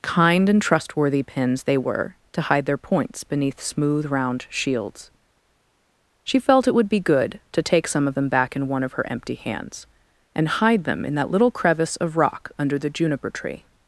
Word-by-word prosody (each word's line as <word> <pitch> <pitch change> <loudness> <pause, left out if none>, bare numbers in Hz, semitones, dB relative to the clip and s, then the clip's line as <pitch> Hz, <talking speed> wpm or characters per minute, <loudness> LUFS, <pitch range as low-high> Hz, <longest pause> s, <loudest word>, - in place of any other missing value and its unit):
Kind 175 +3 +4
and 210 0 +5
trustworthy 150 -5 +1
pins 130 -1 -2
they 140 - +2
were 135 +8 -3 0.2
to 170 - -2
hide 140 -2 +1
their 140 0 0
points 230 - -3
beneath 140 -3 -3
smooth 150 +1 -1
round 130 -3 -2
shields. 120 -7 -4 1.1
She 265 - +2
felt 265 0 +5
it 250 - +4
would 235 -3 +4
be 215 - +2
good 175 +3 +1
to 165 - +1
take 165 0 +2
some 145 -3 +1
of 135 - -3
them 140 +1 -1
back 130 -1 +1
in 140 0 -3
one 135 -1 -2
of 130 - -4
her - - -3
empty 60 - -7
hands - - -9 0.5
and 155 0 +1
hide 220 0 +3
them - - -3
in 140 - -4
that 140 -2 -1
little 240 +7 +4
crevice 165 -6 +1
of 170 -2 -4
rock 155 - +1
under 145 -1 0
the 150 +1 -4
juniper 145 -2 -2
tree. - - -9
150 Hz, 195 wpm, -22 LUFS, 140-180 Hz, 1.1 s, and